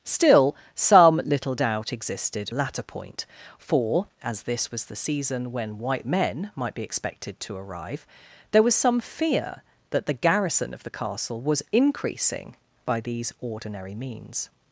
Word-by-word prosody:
Still 150 - +6 0.2
some 170 -5 +9
little 140 -2 -1
doubt 110 -2 -1
existed 105 -3 -4
latter - - -3
point, - - -10 0.3
for, 170 - +1
as 115 -4 -6
this 120 0 -3
was 115 -1 -4
the 105 - -13
season 130 -2 -3
when 110 -4 -6
white 130 +2 -3
men 190 +2 -1
might 120 -4 -4
be - - -6
expected - - -6
to 100 - -7
arrive, 95 -4 -10 0.5
there 215 +1 +8
was 235 0 +4
some 245 0 +4
fear 320 +7 -2 0.3
that - - -1
the 150 - +1
garrison 165 - +1
of - - -17
the - - -10
castle 115 -1 -5
was 145 +1 0
increasing 280 +6 +1 0.3
by 115 - -1
these 120 0 -5
ordinary 105 -5 -8
means. 120 -1 -7
125 Hz, 150 wpm, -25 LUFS, 110-170 Hz, 0.5 s, some